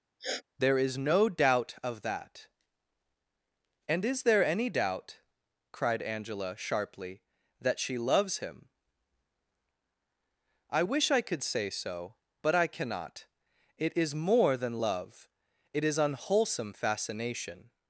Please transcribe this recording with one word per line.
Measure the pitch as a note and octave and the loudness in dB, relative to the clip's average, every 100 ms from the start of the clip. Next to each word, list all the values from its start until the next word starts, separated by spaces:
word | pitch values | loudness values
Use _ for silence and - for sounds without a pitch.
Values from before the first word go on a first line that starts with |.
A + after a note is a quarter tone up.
| _ _ - - _ _ | _ _ -8 -8 _ _
There | C3 C3+ | 2 4
is | C3+ C3 | 2 0
no | C#3 F3+ A3 | 2 4 4
doubt | E3+ C#3 B2+ A#2 - | 4 4 4 2 -8
of | B2 A2 | -8 -6
that' | A2+ F#2 - - - _ _ _ _ _ _ _ _ _ _ _ _ _ - | -6 -6 -8 -20 -20 _ _ _ _ _ _ _ _ _ _ _ _ _ -2
And | E3+ | 0
is | G#3+ C4 | 0 0
there | A#3+ G#3+ | 4 4
any | D#3 F#3 B3 | 4 2 0
doubt,' | D3 G2+ F#2 - - _ _ _ _ _ | 0 0 -2 -8 -20 _ _ _ _ _
cried | - B2+ A2+ | -4 -2 0
Angela, | G#2+ A2 G#2 G2+ F#2 G2 | -2 -6 -6 -6 -6 -6
sharply, | - A2 G2+ - F#2 F#2+ _ _ _ _ | -2 -2 -2 -6 -10 -10 _ _ _ _
that | B2 - | -2 0
she | - B2+ | -4 -2
loves | A#2 D#3+ G3+ - | 2 2 2 -4
him?' | F2 D2 - _ _ _ _ _ _ _ _ _ _ _ _ _ _ _ _ _ _ _ _ | -6 -12 -20 _ _ _ _ _ _ _ _ _ _ _ _ _ _ _ _ _ _ _ _
I | D3+ | 0
wish | F3+ C#4+ - | 2 2 2
I | C4 | 2
could | - D#3 | 2 -4
say | - - G2+ | -2 -2 -2
so, | - G2 F2 F2+ _ _ _ | -4 -6 -6 -8 _ _ _
but | D3+ | 0
I | F3 E3+ | 2 0
cannot | - C3 F#2+ D#2 - - _ _ _ _ _ | -2 -4 -4 -6 -14 -20 _ _ _ _ _
It | D#3+ E3+ | -2 0
is | D#3+ | -2
more | D3+ E3+ A#3+ F3 C3 | -2 2 4 4 2
than | B2 A2+ | -2 -2
love, | A2+ F#2 F#2 - - _ _ _ _ | -2 -2 -6 -16 -20 _ _ _ _
it | D3+ | -2
is | D3+ D3 | 0 2
unwholesome | D3 C#3 - G3+ A3 - G#2+ | 0 0 0 2 2 -2 -4
fascination.' | - A2+ G#2+ - G#2+ A#2+ A#2 - F2 A#2 _ | -2 -2 -2 -4 -4 -4 -6 -8 -12 -20 _